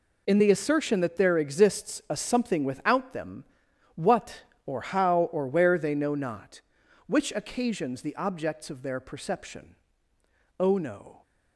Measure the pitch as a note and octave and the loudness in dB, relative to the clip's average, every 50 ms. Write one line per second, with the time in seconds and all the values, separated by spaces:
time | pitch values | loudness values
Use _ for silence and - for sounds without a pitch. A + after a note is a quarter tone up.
0 | _ _ _ _ _ - G3 G#3 G#3+ G3+ F#3+ - - - D4+ D#4+ - - A#3 F#3 | _ _ _ _ _ 2 4 6 6 6 4 4 2 0 0 0 2 0 0 0
1 | F3 E3 E3+ - G3 F#3 F3 E3 D3+ C#3 C#3 D#3+ G#3 G3 - - - - - - | 0 -2 0 2 2 4 4 2 0 -2 4 4 4 4 4 -2 -12 -12 -14 -14
2 | _ _ D3+ - - - A#3+ B3 A#3 - G3 D#3 C#3 C3+ C3+ - - G#3 A#3+ C4+ | _ _ -6 -6 -2 0 0 0 2 0 0 0 0 -2 -4 -2 0 2 2 2
3 | C4 - - G#2+ E2 F2+ F#2+ A#2 D3 _ _ _ _ _ _ _ _ _ _ - | 0 -6 -12 -12 -10 -10 -14 -16 -18 _ _ _ _ _ _ _ _ _ _ 0
4 | D#3+ G3 A#3+ G#3+ - - - - - _ _ _ _ - C3+ A#2 - - F#3+ F#3+ | 2 4 4 4 0 -8 -20 -20 -20 _ _ _ _ -10 -8 -8 -8 -4 -2 0
5 | F#3+ F3+ F3 E3+ E3+ E3 - D#3 C#3 B2+ C3+ E3+ F3+ F3+ F3+ E3+ D3+ D3+ D3 D3 | 2 4 4 2 2 0 -2 -6 -6 -2 2 4 4 4 4 2 0 -2 -2 -2
6 | D3 D3 D3 C#3+ C#3 B2 A2 F#2+ - _ - - _ _ _ _ _ _ _ _ | -2 -2 -2 -4 -4 -6 -8 -10 -16 _ -20 -20 _ _ _ _ _ _ _ _
7 | _ - F3 D4+ - - - G#3+ - - - B3+ B3 A#3+ G#3 - E3 B2+ B2 B2 | _ 0 0 0 0 0 -8 -8 -8 -8 -8 -4 -4 -4 -4 -4 -6 -8 -8 -8
8 | - D3+ - - E3+ G3+ F#3 D#3+ D#3 D#3+ D3+ D#3 - - D#3 C3 C3 C#3 C3 C3 | -8 -10 -8 -4 -4 -4 -4 -4 -4 -6 -6 -6 -12 -14 -14 -10 -8 -6 -6 -6
9 | - - - C#3 - - F#3 - - - - - - D#2+ F2 _ _ _ _ _ | -8 -10 -14 -12 -6 -8 -8 -8 -8 -18 -18 -18 -20 -20 -20 _ _ _ _ _
10 | _ _ _ _ _ _ _ _ _ _ _ - F#3 F#3+ G3 G3 D#3+ B2+ G2+ G2 | _ _ _ _ _ _ _ _ _ _ _ 0 2 2 2 0 -2 -6 -10 -12
11 | - - - _ _ _ _ _ _ _ _ | -16 -20 -20 _ _ _ _ _ _ _ _